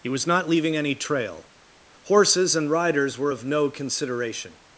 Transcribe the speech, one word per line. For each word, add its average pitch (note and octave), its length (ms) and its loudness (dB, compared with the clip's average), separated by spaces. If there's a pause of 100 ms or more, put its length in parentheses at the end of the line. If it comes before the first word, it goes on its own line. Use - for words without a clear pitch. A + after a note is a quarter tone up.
He A#2+ 80 -6
was C3+ 180 -2
not F3 220 2
leaving D#3+ 260 2
any D3 200 -2
trail. G#2 500 -4 (600)
Horses F#3 500 4
and D3+ 160 0
riders D3 460 0
were C#3+ 140 -2
of B2 160 -6
no D3 240 0
consideration. A#2+ 880 -6 (180)